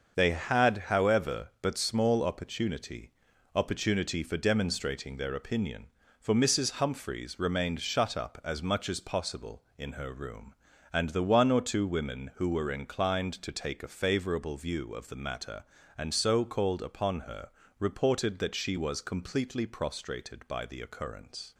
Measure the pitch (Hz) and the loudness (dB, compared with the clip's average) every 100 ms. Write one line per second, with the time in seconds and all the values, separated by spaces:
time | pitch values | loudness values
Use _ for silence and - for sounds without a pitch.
0 | _ - 90 82 - 123 123 104 - 98 | _ 4 4 4 0 6 6 4 0 4
1 | 98 110 78 57 53 _ 95 - - 113 | 6 4 2 -6 -8 _ -2 0 -2 2
2 | 113 117 82 - - - 113 73 - 62 | 4 4 2 -2 -10 -2 -2 -2 -8 -14
3 | 55 _ _ _ _ 101 98 104 107 98 | -14 _ _ _ _ 0 2 0 2 2
4 | 92 87 80 85 104 107 90 - 71 67 | 2 -2 -2 2 4 4 2 0 -4 -4
5 | - 67 67 67 - 117 90 55 - _ | -8 -6 -4 -4 -2 -2 -2 -4 -14 _
6 | _ _ - 110 135 - 127 - 143 135 | _ _ 2 4 6 4 0 0 0 0
7 | - 60 62 - 90 90 87 85 - - | -6 -8 -8 -2 0 2 0 0 0 0
8 | 113 - 58 - - 78 87 101 - 90 | 0 0 -6 -8 -6 -4 0 0 0 -6
9 | - 98 85 65 58 53 _ - 71 73 | -2 -4 -2 -8 -10 -14 _ -10 -10 -6
10 | 67 64 69 53 67 - _ _ - 85 | -8 -6 -10 -10 -16 -20 _ _ -4 -2
11 | 82 90 92 113 127 127 120 104 98 85 | 0 0 6 6 8 4 2 0 2 0
12 | 71 64 67 - 90 82 76 69 69 - | -2 -6 -10 -2 0 2 0 -4 -6 -2
13 | 95 92 92 - - - 73 - 71 - | 0 0 -2 -6 -10 -6 -6 -6 -10 -2
14 | 95 98 92 85 76 71 85 82 60 55 | 2 2 2 -2 -2 -6 -2 -2 -4 -10
15 | - 64 69 62 - 52 - - - - | -10 -8 -6 -6 -8 -12 -14 -20 -18 -8
16 | 80 - 110 117 117 - 98 92 - - | -2 2 4 4 2 2 2 0 -6 -2
17 | 101 90 - 52 - _ - _ 101 - | -2 0 -6 -10 -12 _ -20 _ -2 2
18 | 135 127 113 95 90 - - 92 76 69 | 2 4 0 0 -4 -2 -2 0 -2 -2
19 | - 92 87 139 123 127 113 - 76 - | -4 -6 -2 -4 -2 -4 -6 -2 -4 -4
20 | - 62 - 58 - 64 60 64 62 - | -8 -8 -8 -16 -8 -8 -6 -10 -12 -8
21 | 65 50 50 - - | -10 -10 -14 -14 -14